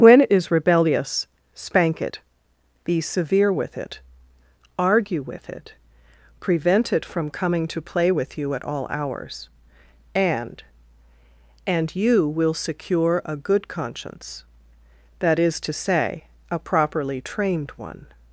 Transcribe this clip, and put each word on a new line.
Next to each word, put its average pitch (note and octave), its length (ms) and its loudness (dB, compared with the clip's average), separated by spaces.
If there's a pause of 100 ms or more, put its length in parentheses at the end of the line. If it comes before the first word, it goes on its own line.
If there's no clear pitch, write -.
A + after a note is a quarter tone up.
When A#3 180 10
it C#4 100 4
is F#3 200 2
rebellious, D#3+ 760 2 (260)
spank E3 480 0
it, - 200 -6 (640)
be E3+ 160 0
severe F#3+ 500 0
with D3 260 -4
it, - 220 -10 (800)
argue F#3 440 0
with - 260 -12
it, - 240 -14 (680)
prevent F3 540 2
it E3 120 0
from D3+ 260 -6
coming F3 360 -2
to D#3 140 -8
play F3 320 0
with D3 260 -2
you C#3+ 160 -4
at - 80 -6
all C#3+ 260 -2
hours, - 600 -8 (680)
and D#3 480 -2 (1040)
and E3 300 -2
you G3+ 320 4
will D#3+ 260 0
secure E3 680 0
a D#3 100 -8
good G3 320 -2
conscience; - 800 -10 (720)
that E3 180 2
is E3 220 0
to - 140 -8
say, D3+ 540 -2 (220)
a E3+ 120 -4
properly D3 600 -2
trained F3+ 500 -4
one. - 360 -14 (260)